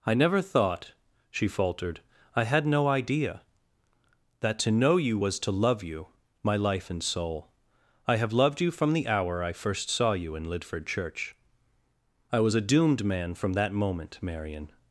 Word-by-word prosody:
"I 110 - +2
never 170 +9 +5
thought" 100 - 0 0.4
she - - 0
faltered; 90 -3 -3 0.4
"I 120 - +3
had 150 +6 +3
no 145 -1 +3
idea" 135 +1 0 1.0
"That 110 0 -1
to 110 - +2
know 135 +10 +5
you 120 - +1
was 100 -1 -1
to - - -1
love 105 +2 +2
you. 80 -2 -10 0.3
My 105 -1 +1
life 100 -2 -1
and 85 -2 -6
soul, 80 -3 -3 0.6
I 120 - +4
have 115 0 0
loved 140 +6 +4
you 175 -1 +3
from 155 -2 +1
the 155 -7 0
hour 90 -4 0
I 85 - -2
first 100 +3 -4
saw 115 -2 +3
you 85 -4 -5
in 80 - -8
Lidford 85 0 -7
church. - - -5 1.0
I 120 - +2
was 110 0 +4
a 115 - +3
doomed 140 0 +4
man 90 -3 -2
from 95 +2 -3
that 100 +1 +1
moment, 95 -6 -3
Marian. 75 -4 -8
105 Hz, 175 wpm, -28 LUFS, 90-130 Hz, 1.0 s, never